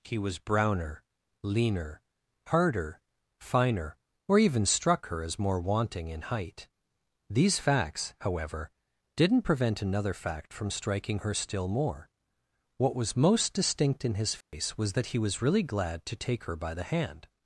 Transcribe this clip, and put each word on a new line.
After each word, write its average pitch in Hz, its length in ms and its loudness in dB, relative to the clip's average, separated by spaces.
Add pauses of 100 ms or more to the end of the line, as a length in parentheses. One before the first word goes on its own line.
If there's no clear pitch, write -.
He - 140 -6
was 98 220 -2
browner, 104 640 0 (380)
leaner, 101 600 -2 (460)
harder, 120 520 2 (400)
finer; 117 580 0 (300)
or 196 120 6
even 135 260 4
struck - 420 2
her 82 160 -6
as 82 160 -6
more 98 200 2
wanting 95 500 -2
in 80 140 -8
height. - 440 -8 (640)
These 151 300 4
facts, 117 640 0
however, 78 500 -4 (440)
didn't 208 280 4
prevent 123 380 2
another 101 320 0
fact 82 400 -8
from 104 180 -4
striking 101 480 -2
her 104 140 -4
still 95 340 -4
more: 104 420 -2 (680)
what 127 180 2
was 123 200 -2
most 180 380 4
distinct 147 500 0
in 117 120 0
his 104 200 -2
face - 420 -8
was 104 160 0
that 127 140 -2
he 123 120 -2
was 104 220 0
really 185 220 4
glad 90 440 -4
to - 80 -6
take - 300 -4
her 87 100 -4
by 82 180 -6
the 87 100 -6
hand. 98 440 -4 (180)